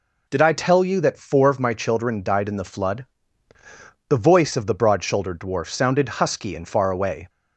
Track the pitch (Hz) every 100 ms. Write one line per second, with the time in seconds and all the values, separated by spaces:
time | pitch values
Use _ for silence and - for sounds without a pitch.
0 | _ _ _ 135 160 156 - 180 185 190
1 | 147 - - 139 139 131 123 113 - 113
2 | 117 110 95 101 104 101 90 - 95 110
3 | 131 _ _ _ _ _ - - - _
4 | _ 127 107 180 151 131 101 104 113 98
5 | - 110 95 85 95 92 80 - 131 135
6 | 131 - 170 - 107 78 87 110 95 92
7 | 98 76 90 _ _